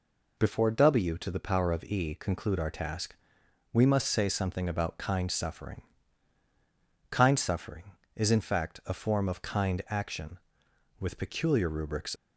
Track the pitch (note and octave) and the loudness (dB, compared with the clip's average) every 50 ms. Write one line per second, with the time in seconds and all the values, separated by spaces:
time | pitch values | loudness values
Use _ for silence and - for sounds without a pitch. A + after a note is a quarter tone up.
0 | _ _ _ _ _ _ _ _ A2 G2+ - - A2+ A2+ A2+ - C#3 D#3 C#3+ A#2+ | _ _ _ _ _ _ _ _ 0 0 2 2 2 2 4 6 4 6 6 4
1 | F#2 E2+ E2 E2 - G2 F2 F2 - - G2 F#2 F2+ F2 E2+ E2 - - G#2 G2 | 2 0 -2 -2 -4 -6 -6 -6 -2 0 0 2 2 2 0 0 -2 -4 -2 -2
2 | E2+ D#2 D2+ - - - F#2 - - G#2+ G2 E2+ D#2+ D2+ - - D#2+ D2+ D#2 F2 | -2 -2 -4 -4 -2 -2 -2 0 0 -2 0 0 0 -4 -4 -4 -6 -6 -4 -6
3 | - - - _ _ _ _ _ _ _ _ _ _ _ - A#2 B2+ C#3 C#3 C3+ | -8 -10 -12 _ _ _ _ _ _ _ _ _ _ _ 4 4 6 6 6 2
4 | - - - - G#2 F#2+ - - F#2+ F#2 - F#2 F2+ F2 D#2+ F2 E2 - - - | 2 0 0 0 0 0 0 -2 -2 -2 -2 -2 -2 -2 0 0 -2 -2 -4 -8
5 | - - G2 F#2 F2+ F2+ - - - E2 - - - - - - - _ _ _ | -4 -2 0 0 0 -2 -2 -4 -4 -6 -6 -8 -12 -12 -12 -14 -16 _ _ _
6 | _ _ _ _ _ _ _ _ _ _ _ _ _ _ _ _ _ _ _ _ | _ _ _ _ _ _ _ _ _ _ _ _ _ _ _ _ _ _ _ _
7 | _ _ - - B2 C3 C#3+ C#3 - - F2 E2 - - - E2 - - - _ | _ _ 4 4 6 6 6 2 0 -2 -4 -4 -4 -12 -14 -14 -16 -18 -20 _
8 | _ _ _ - A2 G#2 A2+ A2 - - G2+ F2 D#2+ - _ - _ - F2+ - | _ _ _ -2 2 4 4 2 2 0 -2 -2 -2 -4 _ -14 _ -8 -8 -4
9 | - A2 G#2+ G#2 G2 F#2+ F2+ - - - - G#2+ G2 F#2+ F#2 F2+ - - G#2+ G#2 | -2 0 0 2 0 0 -2 -4 -8 -4 -2 0 0 0 0 -2 -4 -4 -4 -4
10 | G#2 - - - D#2 D#2 F2+ - _ _ _ _ _ _ _ _ _ _ _ _ | -4 -6 -8 -10 -10 -10 -12 -16 _ _ _ _ _ _ _ _ _ _ _ _
11 | F#2+ F2+ - - F#2+ - - - - E3 D3 A#2 F2+ D#2+ D#2 D#2 D#2 D2+ D2+ D2+ | -6 -6 -4 -4 -8 -8 -4 -2 0 2 4 4 2 2 0 -2 -4 -2 -4 -4
12 | - - - - _ _ _ | -4 -8 -12 -12 _ _ _